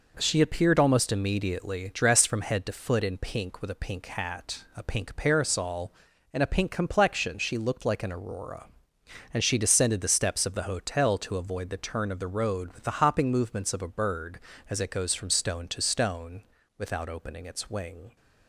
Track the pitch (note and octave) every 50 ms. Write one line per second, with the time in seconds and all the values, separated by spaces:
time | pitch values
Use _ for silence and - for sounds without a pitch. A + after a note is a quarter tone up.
0 | _ _ _ - - - - D#3 D#3 - - - E3+ E3+ E3 D#3 C#3+ C#3 C3 A#2+
1 | - - A2 G2 G2 G2 G2+ G2+ G2 F#2 F2+ - - F#2+ F#2+ F2+ F#2 G2 - -
2 | B2 A#2 A#2+ A2+ - - - G#2+ G2 - A2+ G2 - - F#2+ - - - B2+ A2
3 | G#2 G2 F#2 - - - - A#2+ F#2+ F2+ - - - G2 F#2 _ - - G2+ F2
4 | - - - - F2+ F2 F2 F2 - - - - - _ _ B2 - - - A2+
5 | G2 - - - - D3 D3+ D#3 C3+ - - G#2 F2+ F2+ F2 F2 F2+ - _ _
6 | _ _ _ _ _ _ - C#3+ C#3 - - F#3 F#3 F3 - - F3+ - - G#3
7 | G3+ F#3 - - - F2+ F2 G2+ - - B2 A#2 A2 A#2+ - - - A#2+ G#2+ -
8 | - G2 F2 F2+ G2 G2 - F#2 F#2+ - - - - - _ _ _ _ _ _
9 | _ - - - - - - A#2 - - C3 A2+ G#2+ - - - C3 A#2 A2 G2
10 | - F#2+ - - - F#2+ - - - G2 F#2+ G2 F#2+ G2+ F#2+ F2 _ - - C#3
11 | C#3 A2+ G2+ F#2+ - - G#2 F#2 F2 F#2+ F#2 F2+ F#2 F#2 F#2+ - - - - A2
12 | G#2+ G2+ F#2 F2+ F#2+ F2+ F#2 G#2+ A2+ G#2+ G2 F#2 F2+ E2+ - - - A#2+ - -
13 | D#3 D3 - - C#3+ B2+ B2 B2+ A#2+ A2 - G#2 F#2 - - F2+ F2+ E2+ - -
14 | G#2+ G2+ F2+ E2 D#2+ E2+ E2+ - - - - - - - G#2+ G2+ G2 - - G2
15 | F#2 F2 - - - F2+ - - - - F2 E2+ E2+ E2+ - - G2 - - -
16 | A#2+ G#2 F2 E2+ E2 E2+ F2 F#2+ _ _ _ _ _ _ _ - G#2 - G2 E2
17 | E2+ E2+ E2 E2 _ - E2 E2+ F2 F2+ D#2+ - - - - G2+ F2+ E2+ F2+ E2+
18 | E2+ A#2 _ _ _ _ _ _ _